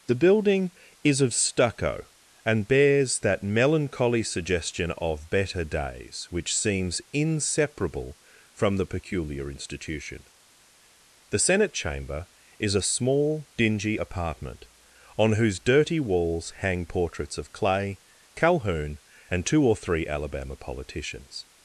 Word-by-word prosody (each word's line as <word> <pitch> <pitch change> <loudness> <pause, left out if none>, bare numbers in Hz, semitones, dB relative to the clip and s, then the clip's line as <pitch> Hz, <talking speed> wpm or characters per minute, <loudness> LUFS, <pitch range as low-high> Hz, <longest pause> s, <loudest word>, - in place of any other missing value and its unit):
The 120 - +3
building 190 - +4 0.3
is 145 -2 +4
of 130 -4 +3
stucco, - - +2 0.4
and 110 -2 +1
bears 140 0 +5
that 95 - 0
melancholy 120 +1 +2
suggestion 90 -3 -2
of 80 -1 -5
better 95 -2 -1
days 70 -5 -7
which 85 -2 -2
seems 95 -5 0
inseparable 150 - -1 0.3
from 100 -1 0
the 95 - 0
Peculiar 75 -7 -6
Institution. 75 +2 -10 1.1
The - - 0
senate 190 - +5
chamber 70 -5 -6 0.3
is 105 -2 0
a 100 - +2
small, 145 - +1
dingy 110 -1 +1
apartment, 85 -8 -8 0.5
on 110 +1 +5
whose 105 -4 +1
dirty 150 +6 +4
walls 85 - -1
hang 90 -3 -2
portraits 85 0 -4
of - - -10
Clay, 95 0 -1 0.4
Calhoun, 90 - +1 0.3
and 90 0 -2
two 155 -3 +5
or 110 - +5
three 80 -2 -2
Alabama 70 -3 -7
politicians. - - -10
100 Hz, 120 wpm, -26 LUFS, 85-135 Hz, 1.1 s, bears